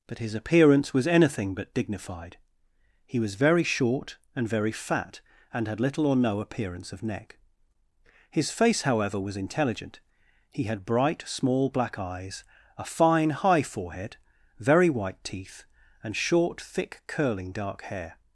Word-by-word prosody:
But 120 - -11
his 110 -2 -6
appearance 140 +3 +6
was 135 +3 +2
anything 150 - +4
but - - -9
dignified; 95 -7 -7 0.7
he 125 - -3
was 105 -4 -3
very 160 - +5
short, 130 -2 -1 0.2
and 120 -4 -2
very 110 -1 -1
fat, - - -4 0.3
and 115 -3 -3
had 110 0 -6
little 140 +5 0
or 135 - +3
no 115 -5 +2
appearance 90 -3 -8
of 100 - -14
neck; 110 -4 -8 0.9
his 155 -3 0
face, 230 -2 +3
however 105 -6 0
was 100 +1 -6
intelligent; 110 - -4 0.5
he - - -4
had 105 -3 -6
bright, 130 +8 +1
small 130 0 0
black 120 -5 -3
eyes, 95 +1 -9 0.3
a - - -9
fine, 165 -1 +4
high 165 +1 +3
forehead, 85 -8 -9 0.4
very 170 +5 +6
white 100 - -4
teeth, 95 -2 -11 0.4
and 110 -2 -7
short 170 - +1
thick, 185 - -7
curling, 110 - -3
dark 100 -1 -8
hair. - - -9
115 Hz, 150 wpm, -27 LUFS, 100-150 Hz, 0.9 s, appearance